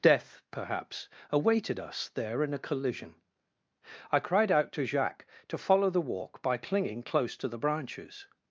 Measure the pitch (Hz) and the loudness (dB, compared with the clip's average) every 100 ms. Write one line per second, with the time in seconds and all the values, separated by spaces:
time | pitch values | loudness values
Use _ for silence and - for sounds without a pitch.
0 | 165 139 - - _ - 98 98 - - | 8 6 2 -20 _ -8 -4 -4 -6 -14
1 | - - - 147 175 226 - 113 - - | -14 -20 -2 0 2 0 0 -6 -6 -8
2 | - - 110 120 147 143 - 135 135 117 | -6 -6 -4 -2 -2 -4 -4 -2 -2 -4
3 | 82 - _ _ _ _ _ _ - - | -12 -18 _ _ _ _ _ _ -20 -20
4 | - 143 - 190 214 156 147 - 127 143 | 0 0 4 2 6 4 2 -2 0 0
5 | 113 - - - - 151 - 190 196 180 | 0 -2 -20 -20 -8 -6 4 4 4 2
6 | 143 95 - - 135 123 - 202 139 113 | 0 -4 -6 -4 -2 -2 0 0 0 -4
7 | - 151 120 - 127 113 143 156 135 - | 0 0 0 -2 -6 -2 -2 -2 -6 -10
8 | - - - _ _ | -12 -16 -20 _ _